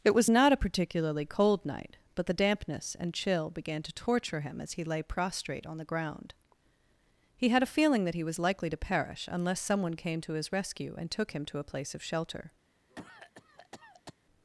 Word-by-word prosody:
It 210 Hz, -1 st, +7 dB
was 235 Hz, -1 st, +7 dB
not 260 Hz, +5 st, +9 dB
a -, -, +6 dB
particularly 165 Hz, -6 st, 0 dB
cold 205 Hz, +3 st, +4 dB
night, 145 Hz, -, -8 dB, 0.2 s
but 180 Hz, -, -2 dB
the 185 Hz, -, +2 dB
dampness 200 Hz, -5 st, 0 dB
and 170 Hz, -1 st, -4 dB
chill 175 Hz, -5 st, +1 dB
began 160 Hz, -2 st, -6 dB
to 165 Hz, +2 st, -9 dB
torture 240 Hz, -10 st, 0 dB
him 145 Hz, -, -8 dB
as -, -, -7 dB
he 170 Hz, -, -5 dB
lay 160 Hz, -1 st, -2 dB
prostrate 180 Hz, +4 st, -4 dB
on 160 Hz, -, -10 dB
the 160 Hz, -, -9 dB
ground. 160 Hz, -2 st, -5 dB, 1.0 s
He 250 Hz, -1 st, +3 dB
had 255 Hz, +2 st, +6 dB
a -, -, -2 dB
feeling 295 Hz, -10 st, +5 dB
that 170 Hz, 0 st, -2 dB
he 165 Hz, -, -2 dB
was 165 Hz, +1 st, -4 dB
likely 175 Hz, -1 st, +1 dB
to 155 Hz, -, -4 dB
perish 175 Hz, -7 st, -2 dB
unless 180 Hz, +1 st, -1 dB
someone 190 Hz, -5 st, 0 dB
came 165 Hz, -1 st, -4 dB
to 160 Hz, -, -7 dB
his 155 Hz, +2 st, -3 dB
rescue 195 Hz, 0 st, -4 dB
and 170 Hz, -2 st, -7 dB
took 215 Hz, -1 st, -2 dB
him 150 Hz, -2 st, -6 dB
to 145 Hz, -, -6 dB
a -, -, -5 dB
place 135 Hz, -1 st, -7 dB
of -, -, -11 dB
shelter. 165 Hz, 0 st, -5 dB
170 Hz, 195 wpm, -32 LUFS, 160-200 Hz, 1.0 s, not